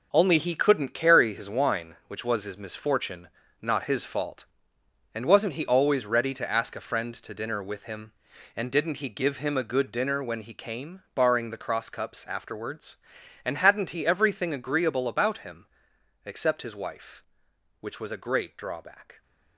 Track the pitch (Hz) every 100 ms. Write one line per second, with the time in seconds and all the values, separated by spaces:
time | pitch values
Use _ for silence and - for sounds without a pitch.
0 | _ 151 185 165 165 160 - 180 135 -
1 | 160 165 113 101 101 113 139 95 82 -
2 | _ 101 120 117 101 92 98 - 147 135
3 | - 90 87 _ _ _ 113 104 113 131
4 | - 104 87 - - _ _ _ _ _
5 | _ 117 127 196 196 131 - 127 143 139
6 | 104 117 131 135 90 110 117 107 - 117
7 | 117 117 - 101 110 107 98 104 - 110
8 | 110 _ _ - - - 123 135 156 143
9 | 139 104 139 131 147 143 113 127 127 117
10 | 131 139 123 113 107 107 - 117 147 185
11 | _ - 123 120 117 110 - 113 - -
12 | 113 - - 98 - 110 117 156 - -
13 | _ - - - 127 143 190 202 185 175
14 | 143 180 214 196 175 139 127 151 170 131
15 | 127 147 202 208 - 80 _ _ _ _
16 | _ _ - - 160 156 120 104 90 80
17 | - - _ _ _ _ _ _ 107 -
18 | 107 104 117 127 90 - 101 85 78 -
19 | - - _ _ _